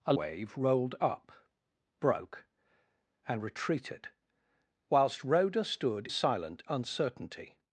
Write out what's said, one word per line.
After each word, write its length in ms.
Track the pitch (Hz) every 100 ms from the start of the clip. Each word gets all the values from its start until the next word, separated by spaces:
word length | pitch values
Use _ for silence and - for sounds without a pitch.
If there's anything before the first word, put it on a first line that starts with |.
| -
A 60 |
wave 460 | 143 76 82 107 -
rolled 360 | 131 131 127 -
up, 320 | 147 - _ - _ _ _ _ _ _
broke, 460 | 143 90 92 - _ _ _ _ _ _ _ _
and 160 | - 117
retreated, 680 | 107 - - 151 - - - _ _ _ _ _ _ _ _
whilst 340 | 139 139 -
Rhoda 400 | 131 165 190 220
stood 420 | 214 - 135 104 110
silent 560 | - 147 107 80 87 -
uncertainty. 920 | 143 117 - 139 - 92 - - _ _